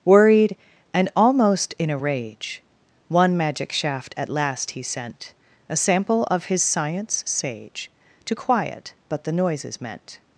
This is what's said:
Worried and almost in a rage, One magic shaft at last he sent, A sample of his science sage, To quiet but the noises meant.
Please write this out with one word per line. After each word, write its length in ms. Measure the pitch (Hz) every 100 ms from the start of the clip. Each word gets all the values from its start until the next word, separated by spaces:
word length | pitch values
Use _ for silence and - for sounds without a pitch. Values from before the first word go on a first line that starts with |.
Worried 520 | 175 202 214 220 214 190 _ _ _
and 160 | - 185
almost 600 | 175 226 269 208 190 - -
in 140 | 160
a 60 |
rage, 680 | 139 143 135 113 110 - - _ _ _ _ _
One 260 | 170 180
magic 380 | 180 156 139 143
shaft 420 | - 151 135 -
at 140 | - 143
last 420 | 147 143 131 -
he 100 | 131
sent, 520 | 123 139 120 113 - _ _ _ -
A 80 |
sample 480 | 160 - 185 196 226
of 200 | 233 180
his 180 | - 185
science 580 | - 175 151 175 214 -
sage, 680 | - - 139 110 110 - - _ _ _
To 120 | -
quiet 580 | 226 - 233 156 - - _ _
but 160 | 147
the 80 | -
noises 480 | 170 180 147 123 -
meant. 380 | 120 95 - - _